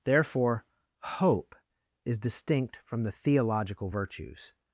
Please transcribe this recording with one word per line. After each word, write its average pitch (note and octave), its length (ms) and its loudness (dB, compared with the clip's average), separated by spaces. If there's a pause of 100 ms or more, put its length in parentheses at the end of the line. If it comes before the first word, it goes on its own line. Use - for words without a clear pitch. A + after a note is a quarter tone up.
Therefore B2+ 600 2 (340)
hope - 560 0 (500)
is A#2+ 140 -2
distinct B2 580 -2
from A#2 260 -6
the G#2+ 80 -2
theological A2 800 0
virtues. - 680 -8 (200)